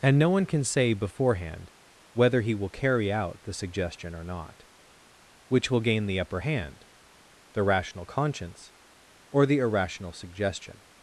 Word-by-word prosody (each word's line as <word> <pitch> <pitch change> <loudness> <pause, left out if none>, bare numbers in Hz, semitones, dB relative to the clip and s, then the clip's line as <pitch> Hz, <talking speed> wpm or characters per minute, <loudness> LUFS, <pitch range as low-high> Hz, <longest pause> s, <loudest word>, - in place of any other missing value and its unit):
And 135 +1 +6
no 155 +3 +7
one 190 +1 +4
can 155 -4 0
say 120 -1 +3
beforehand 100 -4 -2 0.4
whether 125 +1 +5
he 115 0 -1
will 100 -2 -5
carry 120 -6 +1
out 110 0 -4
the - - -9
suggestion 90 -3 -6
or 80 - -12
not; 85 -2 -12 0.8
which 130 0 +3
will 120 -3 +3
gain 110 -2 +2
the 95 -1 -1
upper 90 0 -4
hand, 145 +7 -4 0.7
the 105 - 0
rational 95 -3 0
conscience 135 - -4 0.6
or 140 0 +6
the 145 0 +3
irrational 100 -6 -1
suggestion. 95 +1 -6
110 Hz, 150 wpm, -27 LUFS, 90-130 Hz, 0.8 s, no